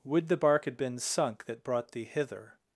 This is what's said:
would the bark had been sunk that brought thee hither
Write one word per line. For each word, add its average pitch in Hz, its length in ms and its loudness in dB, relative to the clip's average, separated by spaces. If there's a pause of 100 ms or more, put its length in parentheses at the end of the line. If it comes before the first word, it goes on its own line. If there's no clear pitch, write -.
would 160 260 0
the 170 80 4
bark 147 280 4
had 127 100 -4
been 123 220 -4
sunk 120 480 -2
that 113 180 -10
brought 120 280 -2
thee 117 140 -8
hither 110 520 -6 (180)